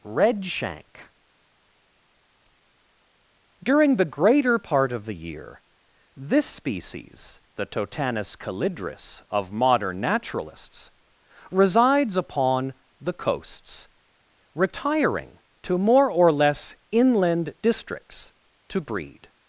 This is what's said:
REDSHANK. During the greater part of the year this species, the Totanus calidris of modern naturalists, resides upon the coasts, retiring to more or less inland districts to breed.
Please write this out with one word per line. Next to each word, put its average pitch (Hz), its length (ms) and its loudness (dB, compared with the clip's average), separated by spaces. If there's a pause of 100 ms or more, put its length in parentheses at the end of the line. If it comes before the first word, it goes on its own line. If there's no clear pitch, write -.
REDSHANK. 143 1080 -2 (2500)
During 277 360 4
the 185 80 2
greater 233 520 4
part 135 360 0
of 107 120 -6
the 110 80 -6
year 78 480 -12 (540)
this 170 300 0
species, - 960 -10 (160)
the 101 100 -4
Totanus 113 720 -4
calidris 107 920 -8
of 101 240 -4
modern 107 460 0
naturalists, - 920 -6 (580)
resides 214 680 4
upon 131 560 -2 (260)
the 151 140 -6
coasts, - 760 -8 (680)
retiring 180 840 -2 (220)
to 180 160 -2
more 233 340 6
or 170 200 6
less 147 440 2 (160)
inland 185 680 2
districts - 720 -4 (340)
to 190 140 -4
breed. 87 480 -8 (180)